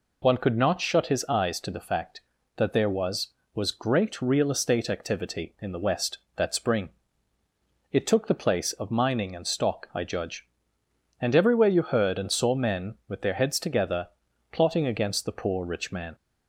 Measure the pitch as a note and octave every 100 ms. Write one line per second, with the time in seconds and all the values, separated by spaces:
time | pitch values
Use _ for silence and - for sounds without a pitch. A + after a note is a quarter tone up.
0 | _ _ C3 B2 - A2+ C3+ F3+ - E3+
1 | - C3 - A#2 F2+ E2+ - G2 - F2
2 | F2 - _ _ _ - G#2+ A2+ G#2+ F#2+
3 | F#2 G2 - _ _ - G#2 - A2 C#3+
4 | A3 - B2+ C#3 C#3+ C#3 - A#2 G#2+ G2
5 | - G2 F2+ - E2 _ G#2 F2 G2 F2
6 | - - _ - E2+ - - A2+ F#2 _
7 | _ _ _ _ _ _ _ _ _ C3+
8 | - A3 - E3 A#2+ F2+ - - G#2+ A#2
9 | B2+ B2 F#2+ F2 F2 - A2 - - F#2
10 | F2+ F2+ E2+ - _ _ _ _ _ _
11 | _ _ B2 C#3+ G#3 A#3 G#3+ F3+ - A#2+
12 | G2 F#2 F#2+ - A#2+ C3 A#2+ F#2 F#2+ -
13 | _ G2+ G2+ F#2 C3+ - F3 B2 F#2 F2
14 | F2 _ _ _ _ - D#3+ E3+ C#3 A2
15 | G#2 - - - G#2 F#2 F2 E2 - F#2
16 | E2+ D#2 _ _